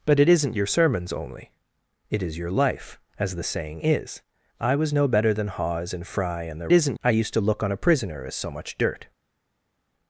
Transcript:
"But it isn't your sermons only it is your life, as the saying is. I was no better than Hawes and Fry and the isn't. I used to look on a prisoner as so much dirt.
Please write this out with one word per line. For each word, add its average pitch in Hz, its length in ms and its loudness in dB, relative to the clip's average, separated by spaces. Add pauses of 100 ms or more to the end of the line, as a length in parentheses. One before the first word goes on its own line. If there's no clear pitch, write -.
"But 143 140 4
it 143 80 8
isn't 147 280 4
your 101 120 0
sermons 117 460 2
only 67 380 -10 (600)
it 107 100 -2
is 82 160 -4
your 85 140 -4
life, 117 480 -2 (180)
as 92 180 -4
the 85 80 -6
saying 80 400 -6
is. - 380 0 (380)
I 123 160 2
was 151 160 0
no 143 160 2
better 110 260 4
than 104 140 -2
Hawes 85 460 -4
and 85 120 -6
Fry 87 380 -4
and 80 160 -8
the 82 120 -6
isn't. 151 340 4
I 123 60 4
used 110 240 0
to 117 60 4
look 104 220 2
on 101 80 0
a 98 60 0
prisoner 87 500 0
as 67 80 -8
so - 160 -6
much 76 260 -10
dirt. - 300 -2 (1040)